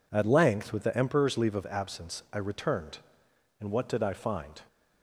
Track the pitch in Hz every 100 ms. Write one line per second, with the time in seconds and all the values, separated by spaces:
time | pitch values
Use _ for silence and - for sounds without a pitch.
0 | _ 107 107 147 160 104 - 107 113 113
1 | 127 147 139 117 113 101 - 101 95 -
2 | 82 - - 104 101 101 - 113 76 -
3 | - _ _ _ _ _ 104 110 127 120
4 | 107 90 113 98 71 76 - _ _ _